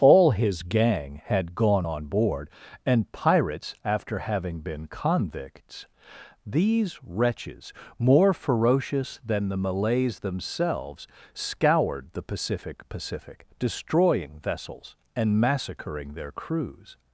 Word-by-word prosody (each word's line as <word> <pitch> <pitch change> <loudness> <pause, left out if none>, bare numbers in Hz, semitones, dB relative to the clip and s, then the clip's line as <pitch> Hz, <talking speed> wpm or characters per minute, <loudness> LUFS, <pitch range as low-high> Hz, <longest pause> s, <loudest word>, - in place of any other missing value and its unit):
All 160 +4 +10
his 100 -6 0
gang 90 -8 +1
had 95 -4 -1
gone 100 -3 +3
on 80 -2 -5
board, 100 -6 0 0.4
and 120 -4 +2
pirates - - +2
after 105 0 -2
having 90 -6 -4
been 80 0 -8
convicts, 70 -2 -4 0.6
these 205 - +1
wretches, 120 +7 -3 0.2
more 145 +11 +7
ferocious 130 -1 +1
than 100 -3 0
the 95 - -3
Malays 105 +5 0
themselves, 95 - -4 0.3
scoured 65 -1 +1
the - - -6
Pacific - - -6
Pacific, - - -9
destroying 125 - +1
vessels, - - -7 0.2
and 105 -2 +2
massacring 110 - -1
their 75 -3 -9
crews. 160 -1 -6
105 Hz, 110 wpm, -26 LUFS, 85-130 Hz, 0.6 s, All